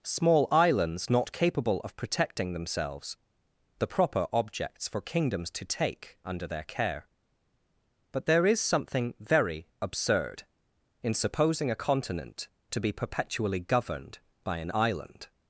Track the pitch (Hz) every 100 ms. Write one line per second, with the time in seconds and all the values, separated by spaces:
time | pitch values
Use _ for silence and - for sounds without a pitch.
0 | - - 165 160 135 156 175 117 82 85
1 | - 123 - - 170 151 120 95 107 -
2 | 113 - 165 - 92 85 85 - 73 71
3 | - - _ _ _ _ _ _ 220 -
4 | 175 101 87 117 107 - 76 _ - 104
5 | - 170 147 98 85 - - - 143 -
6 | - _ 90 90 87 80 - - 107 76
7 | - _ _ _ _ _ _ _ _ _
8 | _ 135 - 165 185 226 - 151 - 131
9 | 120 - 110 156 101 80 - _ 101 -
10 | - 101 65 50 - _ _ _ _ _
11 | 107 110 104 - 156 160 143 110 - 135
12 | - 87 62 - - _ _ 113 104 -
13 | - - - - 104 92 87 123 - 73
14 | 67 - _ _ 98 85 82 104 113 87
15 | 67 - - _